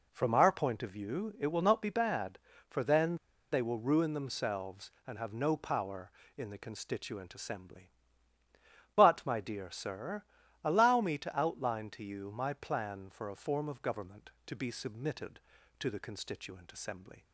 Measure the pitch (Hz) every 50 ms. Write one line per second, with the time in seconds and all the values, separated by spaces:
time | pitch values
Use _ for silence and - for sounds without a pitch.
0 | _ _ _ - 135 117 113 127 165 190 - - 156 131 113 104 117 101 92 104
1 | 101 101 123 175 214 220 - 277 143 147 165 170 175 196 220 214 - 208 - 226
2 | 233 220 175 117 98 92 - - _ - - - _ _ - 143 123 123 147 156
3 | 160 165 175 165 _ _ _ _ _ _ - 131 120 113 120 110 113 131 147 160
4 | 170 156 151 147 139 123 - - 131 113 101 95 95 95 92 98 - - _ _
5 | _ - 113 104 113 110 104 113 135 156 160 147 - - 151 120 98 98 98 92
6 | 92 - _ - - - _ - 127 104 101 98 - 117 107 - - - 127 107
7 | - - 117 98 92 87 - - - - 110 95 92 90 - - 92 _ _ _
8 | _ _ _ _ _ _ _ _ _ _ - _ _ - - - - _ _ -
9 | 208 175 160 - - 143 120 110 92 98 107 101 95 87 - - - 107 95 98
10 | 113 156 202 208 - _ _ _ _ _ _ _ - 156 165 208 226 247 254 247
11 | 214 180 151 139 - 175 - - 151 165 - - 139 123 113 110 110 104 - -
12 | 107 98 101 101 98 101 104 117 127 143 139 _ - - 156 123 107 104 98 98
13 | 95 98 - - 110 101 98 - - - 143 147 151 151 139 - - 131 113 107
14 | 98 90 104 101 _ - _ _ _ - - 101 135 120 113 - - 123 107 113
15 | 127 151 131 - - - - - _ _ - - _ _ _ _ - 131 101 101
16 | - - 104 - - - 104 - - - 95 92 87 - - - - - 95 90
17 | 92 - - - _ _